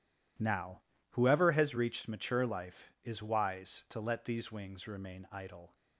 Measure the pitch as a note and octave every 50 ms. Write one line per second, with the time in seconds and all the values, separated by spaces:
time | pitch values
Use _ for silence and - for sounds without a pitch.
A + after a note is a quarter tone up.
0 | _ _ _ _ _ _ _ - G#2+ A2 G#2 F#2 F2 F#2 F2+ - _ _ _ _
1 | _ _ - B2 A#2+ B2+ C#3+ D3+ F3+ F3 D3 D#3 D3+ C#3 B2 A#2+ A#2+ A#2 - -
2 | - - A2 - - - B2+ B2 B2+ A#2+ G#2+ F2+ F2 F#2 - - - - _ _
3 | _ B2 A2+ G#2+ G#2+ G#2+ A2 A2 G#2 F#2+ F#2+ F#2+ F#2 - - - - _ - A#2
4 | G#2+ A#2 A#2+ A#2 - - A#2 A#2 A2 - A2+ G#2+ G2 F#2+ G2 F#2 - A#2 G#2 G2
5 | F#2+ F#2+ F2+ F#2 F#2 - G2+ G2 F#2+ F#2 F#2 F2 F2 E2+ _ _ _ _ _